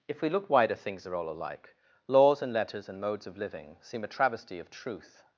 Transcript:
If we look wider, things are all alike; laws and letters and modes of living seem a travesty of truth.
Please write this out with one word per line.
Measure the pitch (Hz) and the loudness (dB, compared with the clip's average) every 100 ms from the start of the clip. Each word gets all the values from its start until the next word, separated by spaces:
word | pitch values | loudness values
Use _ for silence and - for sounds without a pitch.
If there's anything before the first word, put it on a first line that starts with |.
| - | -10
If | 143 | -4
we | 156 | -2
look | 190 196 | -2 4
wider, | 139 110 | 4 6
things | 98 - 95 | 2 -4 -8
are | 95 | -6
all | 90 80 | -4 -4
alike; | 80 76 76 - _ _ _ - | -6 -8 -10 -18 _ _ _ 4
laws | 135 139 143 | 8 8 6
and | 131 | 0
letters | 113 101 107 98 | -2 -2 -6 -10
and | 98 | -4
modes | 101 104 98 | -4 -4 -8
of | |
living | 95 101 85 73 82 | -8 -8 -8 -16 -20
seem | - 117 | -12 -10
a | 104 | -10
travesty | - 131 113 - 90 | 0 0 0 -10 -12
of | 80 | -12
truth. | - 131 92 - - _ | -12 -10 -10 -14 -20 _